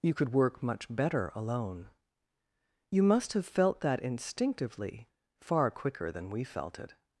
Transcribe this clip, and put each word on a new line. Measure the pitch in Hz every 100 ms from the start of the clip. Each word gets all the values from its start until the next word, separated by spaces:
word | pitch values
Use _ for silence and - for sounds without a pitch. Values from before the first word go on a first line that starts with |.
You | 170
could | 151 135
work | 131 127 -
much | 123 110 -
better | 117 151 151 87
alone. | 104 110 120 107 90 85 _ _ _ _ _ _ _ _ _ _
You | 190
must | 196 226 -
have | 208
felt | 180 - 190 -
that | 151 131
instinctively | 127 120 - - 254 254 123 - 101 107 117 _ _ _
far | - 165 127
quicker | - 139 - 82
than | 85 92
we | 107
felt | 131 90 76 -
it." | - - _ _